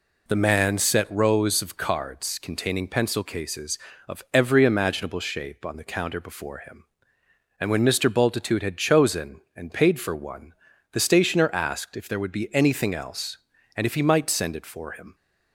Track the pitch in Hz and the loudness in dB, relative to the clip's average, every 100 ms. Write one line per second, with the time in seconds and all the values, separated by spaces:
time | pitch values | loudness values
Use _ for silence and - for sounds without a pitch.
0 | _ _ _ 104 104 101 98 101 - 113 | _ _ _ 2 4 4 4 2 2 2
1 | 101 101 110 107 107 - 90 - - 80 | 0 2 4 4 2 0 -4 -6 -2 -2
2 | 67 65 - - - 85 95 92 95 127 | -4 -10 -8 -8 -8 -6 -4 -4 -2 -2
3 | 113 107 98 90 76 - 73 - - - | -2 -4 -4 -8 -8 -10 -10 -10 -12 -20
4 | - - - 131 123 135 131 104 95 - | -16 -16 0 2 6 6 6 4 0 -2
5 | 90 87 - - 71 71 82 78 - - | -6 -6 -6 -8 -10 -10 -12 -12 -10 -8
6 | 85 87 87 - 73 69 - 82 _ _ | -6 -8 -10 -14 -12 -14 -16 -20 _ _
7 | _ _ _ _ _ _ 98 107 123 123 | _ _ _ _ _ _ 0 4 4 4
8 | 131 113 120 120 - 110 101 87 - 156 | 2 4 2 2 -2 -2 -2 -6 4 6
9 | 131 87 71 71 _ - 85 - 165 160 | 6 0 -8 -14 _ -14 -12 2 2 2
10 | - 78 71 67 76 _ _ _ _ 113 | -4 -6 -8 -12 -16 _ _ _ _ -4
11 | - 175 185 175 160 90 76 69 - 107 | 4 4 4 2 2 2 -2 -4 -10 -12
12 | - 101 98 104 110 139 143 131 107 85 | -8 -6 -4 -4 -2 2 2 2 -2 -2
13 | 64 - - - _ _ _ - 117 151 | -8 -10 -10 -12 _ _ _ -4 -2 0
14 | 147 160 147 - 85 78 - - 78 - | 2 2 0 -2 -4 -6 -12 -12 -12 -12
15 | - _ _ _ _ | -18 _ _ _ _